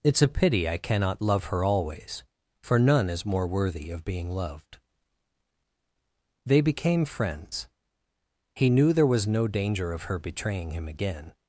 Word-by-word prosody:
It's 150 -1 +5
a - - +8
pity 135 - +2
I 85 +1 -2
cannot 100 -1 -1
love 100 -2 +1
her 90 -2 -2
always, 95 -6 -2 0.4
for 120 - +2
none 130 -3 +5
is 85 +1 -5
more 95 -3 -1
worthy 90 -4 -3
of 85 -1 -9
being 90 -2 -6
loved." 85 -5 -8 1.6
They 140 +3 +5
became 160 +2 +2
friends; 100 - -6 0.9
he 130 -2 +4
knew 140 +6 +6
there 160 -2 +6
was 120 -6 +2
no 110 +1 +1
danger 100 -4 -2
of 80 -1 -8
her 95 +3 -4
betraying 90 -1 -6
him 80 -1 -7
again. 80 0 -7
100 Hz, 155 wpm, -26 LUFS, 85-125 Hz, 1.6 s, a